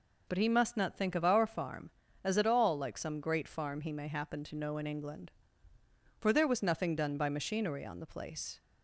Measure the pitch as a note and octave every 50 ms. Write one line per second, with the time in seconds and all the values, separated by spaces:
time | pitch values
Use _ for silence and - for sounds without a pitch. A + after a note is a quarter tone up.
0 | _ _ _ _ _ _ F3+ F3+ G#3+ A3+ A#3 A#3 A#3+ - - A3 G3 E3 - -
1 | G3 F#3 E3+ F3 D#3+ F3 G3 A3 A3+ G#3+ - - C#3 B2+ - - - D#3+ _ _
2 | _ _ _ - - F#3+ F#3 G3+ G#3 A3 A#3 B3 A#3 F#3 D#3 C#3+ C#3 B2 - -
3 | - D#3+ D3+ D3+ - D#3+ D#3+ D#3+ - - - - D3+ C#3+ C#3+ D3 C#3+ D#3 D3+ D3
4 | D3 D3+ D3 D3+ D3+ - - D3 D3 - D#3 D3+ D3+ D3+ D3+ D3+ D3+ D3+ D3 D3+
5 | D3 C#3+ D3+ F#3+ F3+ - _ _ _ _ _ _ - - - - _ _ _ _
6 | _ - _ _ - G#3+ A3 D4 D#4+ C4+ B3+ - - F3+ E3 - F#3 E3+ D#3+ D3+
7 | D3+ C#3+ C#3+ C#3+ D3+ C#3+ C#3+ D3 - - G#3 A3 A3 F3 C#3+ C#3 C#3+ G#2 F2 F2
8 | E3 - - - - - D#3+ D#3+ - - - - _ _ _ _